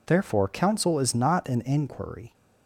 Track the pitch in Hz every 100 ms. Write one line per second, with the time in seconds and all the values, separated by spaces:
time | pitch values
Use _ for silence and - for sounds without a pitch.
0 | - 170 - 104 98 - 185 214 175 151
1 | 127 120 131 180 - 120 131 143 143 -
2 | 85 - 113 _ _ _